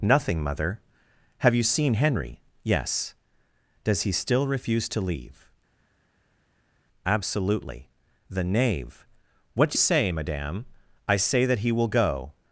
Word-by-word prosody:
"Nothing, 80 -2 +3
mother." 75 +7 -3 0.6
"Have 125 -1 +5
you 120 - +3
seen 120 +4 +3
Henry?" 110 - 0 0.2
"Yes." - - 0 0.7
"Does 105 -5 +2
he 100 - -1
still 130 +8 +1
refuse 115 -4 -1
to 110 - -2
leave?" 85 -10 -7 1.6
"Absolutely." 100 - -1 0.4
"The 95 -1 -2
knave!" 95 - -1 0.5
"What - - +4
do - - +1
say, 90 - +4
madame?" 80 - -5 0.4
"I 100 - +5
say 125 +6 +3
that 125 -4 +2
he 120 +2 0
will 115 0 +2
go." 75 - 0
105 Hz, 125 wpm, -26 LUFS, 80-120 Hz, 1.6 s, Have